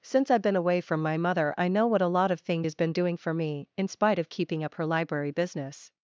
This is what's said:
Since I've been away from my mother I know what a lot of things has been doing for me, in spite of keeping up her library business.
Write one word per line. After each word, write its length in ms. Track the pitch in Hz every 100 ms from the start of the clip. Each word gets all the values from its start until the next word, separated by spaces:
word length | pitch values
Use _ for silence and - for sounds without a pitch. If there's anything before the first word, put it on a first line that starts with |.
Since 280 | - 262 269
I've 100 | 240
been 140 | 202
away 260 | 190 175 180
from 180 | - 160
my 140 | 156 160
mother 360 | 175 175 147 -
I 80 | 180
know 180 | 196
what 160 | 233 208
a 60 | 175
lot 240 | 180 190
of 80 | 170
things 280 | - 165
has 120 | 160
been 180 | 151 165
doing 240 | 165 180 170
for 180 | -
me, 340 | 165 156 147 143 -
in 120 | 190
spite 300 | - 214 180
of 100 | 160
keeping 340 | - 170 160
up 120 | 151
her 120 | - 160
library 460 | 165 165 151 147
business. 600 | 147 175 160 139 - - _ _